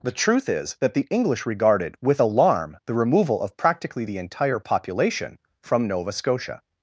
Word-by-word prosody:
The 125 - -3
truth 240 - +2
is 470 +2 -3
that - - 0
the 280 - -1
English 220 - 0
regarded 110 -4 +2
with 140 +3 +2
alarm 100 - +3
the 120 - -5
removal 120 - +2
of - - -6
practically 165 -8 0
the 105 -3 -6
entire 90 -1 -2
population - - -2 0.2
from 120 -1 0
Nova 95 -1 -3
Scotia. 115 +4 -3
120 Hz, 165 wpm, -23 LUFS, 105-165 Hz, 0.2 s, alarm